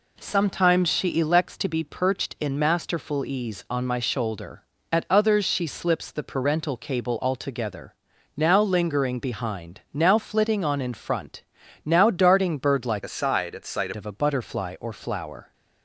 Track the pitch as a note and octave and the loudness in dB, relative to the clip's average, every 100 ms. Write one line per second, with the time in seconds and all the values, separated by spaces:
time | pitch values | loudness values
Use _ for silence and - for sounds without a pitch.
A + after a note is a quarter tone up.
0 | _ _ - G3+ G3+ - F#3 F3+ F3 - | _ _ -2 0 0 4 4 6 2 0
1 | F#3 D#3+ D#3 F3 - - F3 D#3+ D#3 - | 0 0 4 4 2 -6 -2 -2 -4 0
2 | F3+ F#3+ - - D3 C#3 D3+ F3 - E3 | 0 0 -6 -4 -2 0 2 0 -2 -6
3 | - D3 C3 C3+ A#2+ G2+ - B2 B2+ B2 | -2 -4 -2 -4 -4 -6 -6 -4 0 -2
4 | - C#3+ A2+ G#2 F2 C2+ _ _ _ E3+ | -2 -2 -2 -4 -10 -14 _ _ _ -2
5 | - G3 G#3 G#3 G3 - E3+ - E3+ E3 | 4 2 4 2 0 -4 -4 -4 0 0
6 | - - C3+ C3+ C3 D#3 D#3 B2+ - B2+ | -2 -8 -4 -2 0 0 -2 -6 -2 -2
7 | A#2 A#2+ B2+ C3 - A#2+ G#2+ F2+ C2+ _ | -2 -2 -2 -2 -6 -4 -6 -6 -14 _
8 | _ _ _ - D#3 F#3+ G#3 F3+ F3 C#3+ | _ _ _ -2 2 4 4 2 2 0
9 | C3 B2 B2+ A2 A#2 F#2+ E2+ F2+ _ C#3+ | 0 -2 -4 -4 -4 -4 -10 -16 _ 0
10 | E3 G#3+ - G#3+ G#3+ G#3 E3 C#3+ B2+ A#2 | 4 4 2 -2 0 0 0 0 -2 -6
11 | - A#2 D2 - _ _ - - D3+ E3 | -4 -4 -4 -18 _ _ -20 -12 0 4
12 | A3 F3 F3+ F#3+ F#3+ D3 D3 C#3 A#2+ G#2+ | 4 6 4 6 2 0 2 2 0 -4
13 | - - C#3 A2 F2 F#2 - A2 F#2+ G2+ | -4 -4 0 0 -2 -8 -8 -4 -4 -4
14 | G2+ G2 D3 C#3 - A2 F#2 F2+ A#2 G#2+ | -8 -2 0 0 -4 -6 -6 -6 -10 -8
15 | - G2 D#2+ B1+ - _ _ _ | -6 -6 -6 -12 -16 _ _ _